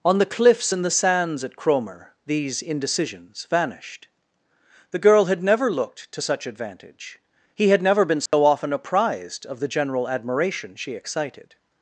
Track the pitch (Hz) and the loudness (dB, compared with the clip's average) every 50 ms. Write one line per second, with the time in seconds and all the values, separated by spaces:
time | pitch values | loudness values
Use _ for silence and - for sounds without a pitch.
0 | _ 180 190 196 202 190 - - 233 247 226 233 - - 190 185 175 180 175 - | _ 2 2 2 2 0 0 4 6 6 6 6 0 -4 -2 -2 -2 0 0 2
1 | - 185 180 180 175 165 156 135 127 123 - - - 160 147 135 113 98 92 87 | 2 2 2 2 0 -2 -4 -6 -8 -10 -12 -2 0 2 2 2 0 -6 -12 -16
2 | - - _ _ _ 143 151 151 147 135 123 - - 170 156 147 135 131 - - | -20 -20 _ _ _ -4 -4 -2 -2 -4 -6 -8 -6 -6 -4 -4 -4 -4 -2 -2
3 | 165 117 101 90 87 - _ - - _ 165 170 170 131 104 - - - - - | -4 -4 -6 -16 -20 -18 _ -16 -6 _ 0 0 0 -2 -6 -12 -16 -18 -18 -18
4 | - _ _ _ _ _ _ _ _ _ _ _ _ _ _ - _ _ - 175 | -20 _ _ _ _ _ _ _ _ _ _ _ _ _ _ -20 _ _ -8 4
5 | 156 208 214 214 196 170 190 175 180 196 214 226 269 240 175 135 117 - _ - | 6 6 6 6 4 2 0 0 2 2 2 2 2 -2 0 -2 -4 -4 _ -20
6 | - _ - - - - 143 135 - 131 107 - 117 104 92 - - 90 - _ | -20 _ -10 -8 -2 -2 -2 -2 -4 -12 -8 -8 -10 -10 -10 -16 -20 -20 -20 _
7 | - - - _ _ _ _ _ _ _ _ - 214 196 196 190 180 190 202 208 | -18 -18 -18 _ _ _ _ _ _ _ _ 2 4 4 4 4 4 4 4 4
8 | 190 151 160 147 - - - 147 147 147 143 143 - 143 143 135 - - 185 190 | 4 2 2 -2 0 0 2 4 6 6 4 4 0 -4 -4 -4 -4 -2 0 0
9 | 226 214 139 92 90 87 - - - - 135 117 143 131 - 156 143 139 131 127 | 0 0 -2 -6 -8 -12 -14 -14 -12 -12 -6 -6 -6 -4 -2 -2 -2 -2 -2 -4
10 | 123 117 131 123 110 120 127 139 170 190 180 - - 95 90 - - 143 120 98 | -2 -2 -4 -4 -4 -2 -2 0 0 -2 -2 -6 -10 -12 -14 -12 -10 -10 -10 -10
11 | _ - - 165 151 131 - - - _ - _ _ _ _ _ | _ -8 -6 -6 -6 -6 -8 -16 -20 _ -20 _ _ _ _ _